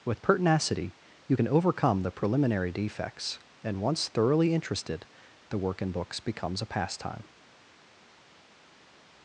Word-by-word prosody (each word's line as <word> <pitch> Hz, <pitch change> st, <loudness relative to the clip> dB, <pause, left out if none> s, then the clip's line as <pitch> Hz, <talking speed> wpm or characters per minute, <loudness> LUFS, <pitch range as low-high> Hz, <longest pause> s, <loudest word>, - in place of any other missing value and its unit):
With 115 Hz, -4 st, -3 dB
pertinacity 170 Hz, -4 st, +3 dB, 0.3 s
you 135 Hz, -, +4 dB
can 115 Hz, -2 st, +2 dB
overcome 145 Hz, -, +4 dB
the 90 Hz, -1 st, -3 dB
preliminary 105 Hz, -5 st, +1 dB
defects 100 Hz, +3 st, -5 dB, 0.2 s
and 100 Hz, -2 st, -4 dB
once 150 Hz, +6 st, +1 dB
thoroughly 155 Hz, +9 st, +4 dB
interested, 100 Hz, -, -3 dB, 0.4 s
the 110 Hz, -, -3 dB
work 95 Hz, +1 st, -3 dB
in 95 Hz, -, -2 dB
books -, -, -5 dB
becomes 95 Hz, +5 st, -4 dB
a -, -, -5 dB
pastime. -, -, -5 dB
110 Hz, 125 wpm, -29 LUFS, 95-150 Hz, 0.4 s, you